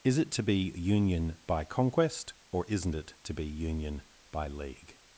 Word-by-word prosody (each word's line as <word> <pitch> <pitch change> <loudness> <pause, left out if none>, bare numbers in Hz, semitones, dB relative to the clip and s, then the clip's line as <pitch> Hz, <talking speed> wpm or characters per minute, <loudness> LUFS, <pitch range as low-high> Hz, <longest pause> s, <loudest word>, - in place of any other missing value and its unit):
Is 130 +1 +5
it 160 - +3
to - - +2
be 95 -5 +3
union 90 -3 +3
by 80 -1 +1
conquest 130 - +2 0.2
or 90 -1 0
isn't 95 -6 0
it 75 -1 -7
to - - -5
be 80 - -4
union 75 -1 -4 0.3
by 75 -2 -3
league? 70 -2 -10
85 Hz, 175 wpm, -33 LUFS, 75-105 Hz, 0.3 s, Is